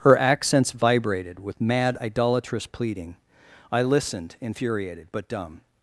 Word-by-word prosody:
Her 135 -2 +10
accents 135 0 +4
vibrated 105 -7 +1
with 100 +3 -10
mad 125 +2 +2
idolatrous 120 0 -1
pleading, 95 -7 -7 0.5
I 120 +1 +2
listened 125 -10 -1
infuriated, 105 -8 -5
but - - -7
dumb. - - -9
115 Hz, 125 wpm, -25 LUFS, 100-125 Hz, 0.5 s, Her